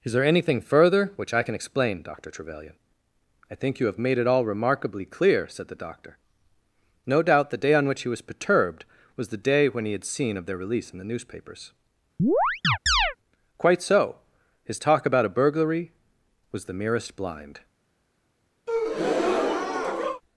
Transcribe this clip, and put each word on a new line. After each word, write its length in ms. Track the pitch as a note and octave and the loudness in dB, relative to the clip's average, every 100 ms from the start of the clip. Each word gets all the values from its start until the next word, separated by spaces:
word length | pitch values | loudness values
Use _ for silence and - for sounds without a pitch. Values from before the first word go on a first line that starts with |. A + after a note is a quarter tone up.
Is 100 | C3 | 0
there 100 | A#2+ | 2
anything 380 | C#3 F3 E3 A#2+ | 4 4 2 -2
further 520 | - D3 F3 G3 G3 | 2 6 6 4 0
which 180 | - G2+ | -6 -2
I 100 | A#2 | -2
can 120 | B2 | 0
explain, 480 | G#2+ - C#3 B2 F2+ | -6 -4 0 0 -2
Doctor 280 | D#2 D2+ - | -10 -14 -14
Trevelyan?" 460 | - D#2+ D2+ D2+ _ _ _ _ _ _ _ _ | -14 -14 -14 -16 _ _ _ _ _ _ _ _
"I 40 | G#2+ | -4
think 240 | C3 C3 | -4 0
you 60 | A#2+ | -2
have 120 | F#2+ | 0
made 200 | B2 B2 | 0 2
it 100 | A#2+ | 4
all 180 | B2+ A2+ | 2 2
remarkably 580 | G2+ A#2 C3+ A2 G#2 | 0 0 0 -2 -8
clear," 420 | F#2 - F#3+ A#2+ D#2+ | -12 2 4 4 -2
said 220 | - E2+ | -12 -14
the 140 | - | -10
doctor. 360 | E2+ - - - _ _ _ _ _ _ _ _ - | -12 -12 -20 -20 _ _ _ _ _ _ _ _ 0
"No 160 | C#3+ | 2
doubt 280 | E3 D3 C#3 | 6 4 4
the 80 | A2+ | 0
day 160 | C3+ | 4
on 120 | D3+ C#3 | 4 4
which 180 | C3+ | -2
he 40 | B2+ | -4
was 140 | A#2 | -6
perturbed 640 | - - - F#3+ F#2 D#2+ - _ _ - | -8 -10 2 2 2 -4 -20 _ _ -10
was 100 | A#2 | -8
the 160 | G#2 | -4
day 240 | C3 C#3+ C#3+ | 2 4 2
when 160 | A#2 | 0
he 80 | G#2+ | -4
had 140 | G2+ - | -6 -8
seen 320 | - C3 G2 | -4 -2 -2
of 80 | F2 | -6
their 100 | F2+ | -8
release 340 | F#2+ A#2 - | -4 -4 -4
in 100 | F2+ | -12
the 100 | G2 | -8
newspapers." 640 | A#2 - E2 - F2+ - _ _ _ _ - G#3 A4+ G#5+ C6+ - F#5+ - C6+ F5+ C5 _ _ _ _ | -8 -10 -18 -18 -20 -20 _ _ _ _ -2 2 4 2 0 -2 -2 0 2 0 -4 _ _ _ _
"Quite 240 | E3+ F3+ | 2 2
so. 380 | - G3 B2 - _ _ _ _ | 2 2 2 -6 _ _ _ _
His 140 | - A2 | -12 -4
talk 280 | D3 D3+ C#3 | 2 2 4
about 180 | B2+ | 2
a 60 | G#2+ | 2
burglary 640 | G#2 C#3+ D#3 D#3 E3 E3+ _ _ _ _ _ _ | 2 2 2 0 -2 -6 _ _ _ _ _ _
was 140 | G#2 | -10
the 140 | - F#2 | -8 -6
merest 380 | G#2+ A#2 - - | -2 -2 -4 -8
blind." 440 | F#2+ D#2 D2 C#2+ _ _ _ _ _ _ _ _ _ _ - A4+ A4+ - - E4+ F4+ F#4 - D#4+ - - C5 C5 C5+ C5 _ | -8 -8 -14 -20 _ _ _ _ _ _ _ _ _ _ -4 -2 -2 -2 0 2 2 0 0 -2 -4 -4 -4 -4 -6 -6 _